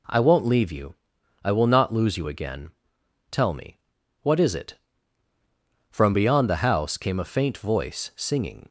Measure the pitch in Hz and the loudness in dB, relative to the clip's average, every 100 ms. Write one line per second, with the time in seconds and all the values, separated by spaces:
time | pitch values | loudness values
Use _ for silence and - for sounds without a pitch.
0 | - 117 127 170 117 123 110 - 71 - | -2 2 4 4 4 2 0 -4 -12 -16
1 | _ _ _ _ 98 104 117 127 127 113 | _ _ _ _ -2 2 4 4 4 2
2 | 113 92 76 73 71 67 71 _ _ _ | 0 0 -6 -6 -8 -10 -14 _ _ _
3 | _ _ _ - 110 71 - _ _ _ | _ _ _ -2 0 -2 -12 _ _ _
4 | _ _ 143 156 156 82 - - _ _ | _ _ 0 2 2 0 -10 -20 _ _
5 | _ _ _ _ _ _ _ _ _ - | _ _ _ _ _ _ _ _ _ 0
6 | 107 101 107 143 120 85 123 90 73 - | 2 4 2 2 0 0 0 0 -2 -6
7 | - 92 85 - 139 - 98 110 64 - | -4 -4 -4 -2 -2 -4 -2 -2 -2 -10
8 | - - - 143 82 52 - | -14 -10 -4 -4 -4 -10 -20